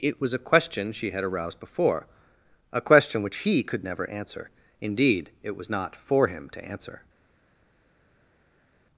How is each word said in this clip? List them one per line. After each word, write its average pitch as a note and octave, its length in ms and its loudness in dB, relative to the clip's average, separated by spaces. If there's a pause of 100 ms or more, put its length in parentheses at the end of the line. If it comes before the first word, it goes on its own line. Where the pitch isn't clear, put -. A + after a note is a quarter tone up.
It C#3 180 -2
was B2 140 -2
a B2+ 60 -4
question A2 520 0
she G#2+ 200 -6
had F#2+ 120 -4
aroused F2 360 -4
before, A2+ 480 -2 (680)
a A#2+ 80 -4
question C#3 400 6
which G2+ 160 -4
he F#3 260 2
could G2 200 -6
never F2+ 260 -6
answer; G#2 400 -10 (300)
indeed, G#2+ 520 2 (120)
it G#2 120 -8
was F#2 140 -12
not G2 260 -4
for C3+ 320 2
him D#2+ 240 -10
to F2+ 140 -14
answer. - 380 -12 (1900)